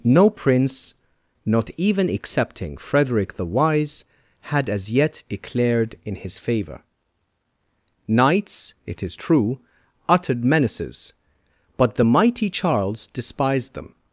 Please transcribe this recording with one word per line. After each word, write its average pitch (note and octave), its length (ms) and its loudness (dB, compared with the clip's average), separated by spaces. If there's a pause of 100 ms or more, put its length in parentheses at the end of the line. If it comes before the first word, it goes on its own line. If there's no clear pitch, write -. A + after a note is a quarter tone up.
No D#3+ 260 6
prince, C3 640 0 (500)
not A2 320 0
even F#3+ 320 2
excepting F#2 680 -4
Frederick B2 600 0
the F#2 80 -2
Wise, D3+ 580 0 (420)
had C#3+ 240 -2
as G2+ 200 -4
yet C#3 400 0
declared A#2 680 -2 (100)
in G2+ 100 -6
his - 240 -8
favour. G2+ 420 -4 (1300)
Knights, C3+ 680 0 (140)
it - 160 -8
is F#2 120 -8
true, C3 440 0 (500)
uttered D3 340 0
menaces, A#2+ 720 -2 (640)
but A#2+ 180 0
the A#2+ 100 2
mighty G3+ 460 2
Charles A2+ 580 -2
despised C3+ 680 -2
them. - 180 -14 (200)